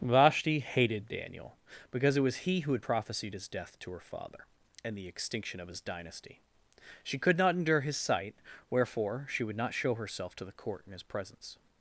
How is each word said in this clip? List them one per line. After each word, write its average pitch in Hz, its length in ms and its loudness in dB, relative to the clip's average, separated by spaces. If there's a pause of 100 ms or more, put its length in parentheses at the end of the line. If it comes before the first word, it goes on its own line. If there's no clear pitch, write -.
Vashti 147 580 6
hated 110 480 2
Daniel, 85 480 -8 (360)
because 135 260 4
it 139 40 4
was 127 160 2
he 185 240 0
who 143 100 -2
had 120 120 0
prophesied 110 520 -2
his 95 160 -10
death 90 320 -8
to 90 100 -10
her 87 80 -8
father, - 480 -12 (380)
and 110 120 -4
the 92 120 -8
extinction - 500 -6
of 87 100 -10
his 90 120 -12
dynasty. - 600 -10 (640)
She - 160 -4
could 175 200 4
not 185 160 6
endure 160 260 4
his 143 160 -2
sight, 101 380 0 (340)
wherefore 123 600 0
she - 140 -2
would 107 140 -2
not 113 160 -2
show 127 220 0
herself 98 400 -6
to 95 100 -10
the 95 80 -12
court - 340 -8
in 98 60 -14
his 92 100 -12
presence. - 540 -8 (240)